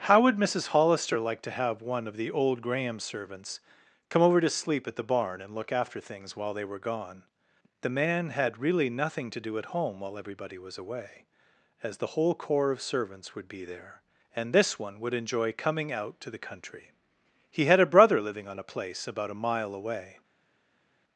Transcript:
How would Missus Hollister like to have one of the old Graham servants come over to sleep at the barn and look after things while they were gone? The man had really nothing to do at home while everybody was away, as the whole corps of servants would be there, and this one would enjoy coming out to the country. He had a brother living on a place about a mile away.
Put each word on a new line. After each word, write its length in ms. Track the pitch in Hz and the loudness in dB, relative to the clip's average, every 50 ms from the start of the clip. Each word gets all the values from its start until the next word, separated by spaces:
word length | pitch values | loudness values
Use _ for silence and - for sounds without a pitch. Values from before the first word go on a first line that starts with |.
| - | 6
How 140 | - 202 214 | 8 8 8
would 180 | 240 254 220 202 | 8 6 6 4
Missus 280 | 202 185 - 180 139 | 0 2 0 -4 -4
Hollister 520 | - - 151 160 165 170 151 - - 135 117 | 4 4 6 6 6 6 4 2 0 -2 0
like 240 | 113 113 113 - - | 0 -2 -4 -4 -6
to 80 | 120 | -8
have 320 | 110 120 127 120 113 101 113 | -4 -2 -2 -2 -2 -4 -4
one 240 | 120 123 120 113 | -4 -4 -4 -4
of 100 | 110 107 | -6 -6
the 140 | 107 113 147 | -4 -6 -4
old 300 | 160 151 135 135 131 120 | 0 0 2 2 0 0
Graham 380 | 113 120 123 131 131 120 113 107 | -2 -2 -2 -2 -2 -4 -4 -6
servants 600 | - - - 107 101 92 98 95 98 - - - _ _ - _ _ _ _ _ _ _ | -8 -8 -8 -10 -10 -10 -12 -14 -12 -12 -14 -14 _ _ -20 _ _ _ _ _ _ _
come 140 | - 170 170 | 4 6 6
over 180 | 175 175 175 | 8 8 6
to 80 | 165 160 | 4 4
sleep 380 | - - - 165 156 135 - | 0 -2 -2 -2 -2 -2 -2
at 80 | 123 - | -6 -8
the 80 | - 113 | -8 -2
barn 380 | 104 127 123 110 92 92 95 | 0 0 0 0 0 -4 -8
and 120 | 95 101 104 | -10 -10 -8
look 180 | 110 110 - | -8 -6 -2
after 280 | 135 123 120 - - 107 | 0 -2 -2 -2 -6 -12
things 360 | - - 110 98 98 95 - | -12 -10 -14 -14 -12 -14 -10
while 200 | 104 104 104 101 | -6 -6 -4 -4
they 100 | 104 104 | -4 -6
were 140 | 98 101 98 | -6 -8 -6
gone? 420 | - 117 113 110 101 90 92 95 - _ _ _ _ _ _ _ _ _ _ _ | -6 -6 -6 -4 -8 -12 -14 -18 -20 _ _ _ _ _ _ _ _ _ _ _
The 80 | - 127 | -4 -2
man 420 | 123 139 151 165 170 175 175 156 | 0 2 0 2 0 0 -2 -2
had 260 | 117 143 135 120 113 | 0 0 0 0 0
really 320 | 113 127 156 185 175 147 123 | 0 0 0 2 2 2 0
nothing 400 | 117 127 147 160 - 160 131 113 | 0 -2 -2 -2 -2 -6 -6 -6
to 100 | - 120 | -8 -6
do 200 | 113 110 107 110 | -6 -4 -4 -4
at 180 | 104 - - | -6 -4 -2
home 220 | 175 165 127 98 95 | -2 -2 -2 -4 -6
while 180 | 98 98 101 | -8 -8 -8
everybody 400 | 104 95 101 98 98 98 92 95 | -8 -10 -10 -10 -10 -10 -12 -10
was 220 | 90 92 92 90 104 | -12 -12 -12 -12 -12
away, 460 | 92 98 120 123 101 - - - _ _ _ _ _ _ _ _ _ _ _ _ - | -8 -8 -8 -8 -8 -12 -18 -20 _ _ _ _ _ _ _ _ _ _ _ _ -8
as 140 | 113 92 | -8 -4
the 200 | - - - - | -4 -6 -4 0
whole 160 | 160 160 170 165 | 0 2 2 0
corps 380 | - - - 151 143 143 139 | -2 -2 0 2 2 2 2
of 100 | 135 120 | 0 -2
servants 540 | - - - 131 113 95 98 95 90 - - | -4 -4 -2 -2 -2 -4 -8 -16 -16 -12 -12
would 120 | 107 95 | -12 -12
be 160 | 95 104 95 90 | -10 -12 -10 -10
there, 380 | 87 90 87 92 98 - - _ _ _ _ _ _ _ | -10 -10 -12 -14 -18 -20 -20 _ _ _ _ _ _ _
and 180 | 117 117 117 131 | -6 -4 4 4
this 260 | 196 196 - - - | 4 4 4 -2 -6
one 200 | 107 101 98 104 | -10 -10 -10 -6
would 140 | 113 120 120 | -4 -2 -2
enjoy 400 | 120 117 110 127 117 113 113 110 | -2 -4 -2 -2 0 0 0 -2
coming 380 | - - 156 160 160 151 151 | -2 -2 -2 -2 -2 -4 -4
out 280 | 131 110 104 - - _ | -4 -6 -6 -6 -10 _
to 100 | - - | -14 -14
the 80 | 110 - | -12 -12
country. 500 | - - 107 90 - - - - - - _ _ _ _ _ _ _ _ _ _ _ _ | -12 -12 -14 -14 -14 -16 -16 -18 -20 -20 _ _ _ _ _ _ _ _ _ _ _ _
He 140 | - - 147 | 0 0 6
had 140 | 143 180 190 | 6 8 8
a 60 | 185 | 8
brother 360 | - 156 185 220 214 185 117 | 8 10 10 10 10 8 2
living 260 | 104 107 101 104 98 | 2 0 -4 -6 -8
on 100 | 98 98 | -8 -10
a 120 | 95 95 - | -10 -10 -8
place 380 | - 123 101 92 90 - - | -8 -6 -6 -6 -8 -8 -10
about 220 | 123 107 107 104 101 | -8 -6 -6 -6 -6
a 140 | 104 104 113 | -4 -2 -2
mile 320 | 117 117 113 110 101 98 | 0 0 0 -2 -4 -6
away. 420 | 98 101 113 117 101 92 95 95 - _ _ _ _ _ _ _ _ _ _ _ _ _ _ _ _ _ _ _ | -6 -4 -4 -4 -6 -8 -12 -20 -20 _ _ _ _ _ _ _ _ _ _ _ _ _ _ _ _ _ _ _